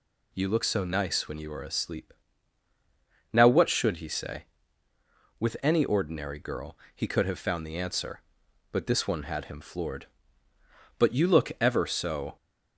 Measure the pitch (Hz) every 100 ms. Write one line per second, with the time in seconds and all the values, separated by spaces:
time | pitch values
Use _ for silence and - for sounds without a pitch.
0 | _ _ _ - 95 110 - 107 90 95
1 | 92 - - 78 78 73 67 - - 80
2 | _ - _ _ _ _ _ _ _ _
3 | _ _ _ 113 120 139 160 - 110 87
4 | 78 - - - - _ _ _ _ _
5 | _ _ _ _ 113 - 147 165 131 101
6 | 78 80 71 73 - 65 73 - - -
7 | 110 - 95 90 - 87 78 80 90 -
8 | - - _ _ _ _ _ 98 - 120
9 | - 82 71 76 - 76 - 87 80 69
10 | - _ _ _ _ _ _ - - _
11 | 113 123 180 170 - - 120 117 85 -
12 | 87 76 71 - _ _ _